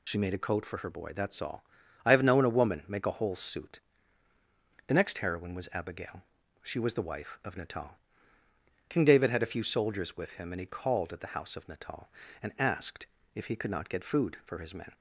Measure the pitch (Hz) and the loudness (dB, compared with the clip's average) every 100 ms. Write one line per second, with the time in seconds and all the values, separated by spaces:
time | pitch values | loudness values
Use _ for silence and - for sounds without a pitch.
0 | - 104 98 95 - 107 - - 92 85 | -2 0 0 0 0 0 0 -8 -6 -8
1 | 78 85 101 - 73 - _ _ _ _ | -8 -4 -6 -4 -8 -8 _ _ _ _
2 | 117 131 131 135 127 117 117 80 87 101 | 6 8 8 6 6 4 4 2 -4 -4
3 | 95 - 107 90 - - - - _ _ | -2 -2 -4 -4 -6 -8 -10 -18 _ _
4 | _ _ _ _ _ _ _ - - 143 | _ _ _ _ _ _ _ -20 2 2
5 | 202 - 95 85 87 90 87 90 87 82 | 4 0 -2 -2 -6 -8 -6 -8 -8 -10
6 | 85 95 _ _ _ _ - 127 117 117 | -12 -14 _ _ _ _ -6 -2 0 -2
7 | 85 76 71 - 101 90 85 80 76 - | -4 -6 -10 -12 -10 -10 -10 -10 -10 -16
8 | _ _ _ _ _ _ _ _ _ 170 | _ _ _ _ _ _ _ _ _ 6
9 | 147 139 127 120 110 120 107 120 107 101 | 10 10 8 2 0 -2 0 0 0 -2
10 | 87 - 82 - 87 90 92 - 131 117 | -6 -6 -10 -8 -10 -8 -10 -6 0 0
11 | 82 85 - - - - - 80 - - | -2 -8 -8 -8 -8 -12 -12 -14 -12 -14
12 | - - - - 107 - 135 82 - - | -16 -20 -20 -10 -10 -2 0 0 -6 -12
13 | - _ _ 110 - 113 110 90 - 92 | -18 _ _ -10 -4 -4 -2 -4 -2 -6
14 | - 147 101 - - 87 82 90 - _ | 0 0 0 -4 -12 -10 -10 -12 -14 _